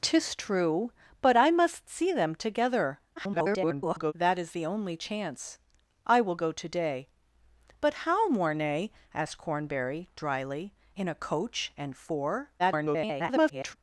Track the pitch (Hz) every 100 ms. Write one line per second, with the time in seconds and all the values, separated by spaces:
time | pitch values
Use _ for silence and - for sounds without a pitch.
0 | - 320 - - - 190 170 160 240 _
1 | - - 269 240 285 339 339 - - -
2 | 349 311 160 160 220 208 247 240 143 143
3 | _ - 196 202 170 202 165 143 160 156
4 | 156 160 175 180 165 180 160 208 196 165
5 | - 214 185 123 - - _ _ _ _
6 | - 240 202 170 165 156 170 175 160 131
7 | 139 _ _ _ _ _ - - 294 -
8 | 320 370 440 226 165 156 151 147 214 -
9 | _ - 156 - - 147 147 139 127 156
10 | 175 - 151 135 135 143 196 _ _ -
11 | 185 147 - 156 226 - - - 143 131
12 | - 156 143 220 285 _ 180 156 151 151
13 | - 143 - 269 311 269 269 -